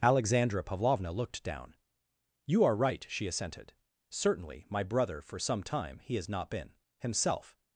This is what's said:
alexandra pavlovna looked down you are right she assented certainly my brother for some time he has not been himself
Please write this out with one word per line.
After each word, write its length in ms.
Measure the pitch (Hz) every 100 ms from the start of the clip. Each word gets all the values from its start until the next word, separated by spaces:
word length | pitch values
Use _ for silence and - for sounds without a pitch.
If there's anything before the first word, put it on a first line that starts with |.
alexandra 600 | 117 135 104 120 120 101
pavlovna 480 | - 92 120 127 87
looked 320 | 87 120 -
down 320 | - 71 62 _ _ _ _ _ _ _ -
you 160 | 196
are 120 | 170
right 300 | 107 131 - -
she 180 | - 98
assented 460 | - 90 - 53 _ _ _ _
certainly 560 | - 202 135 82 65 -
my 140 | 101
brother 380 | 95 120 117 76
for 160 | - 92
some 260 | - 113
time 360 | - 151 78 62
he 160 | -
has 120 | 117 90
not 220 | 98 85
been 240 | 104 - _ _ _
himself 560 | 120 110 175 110 - _ _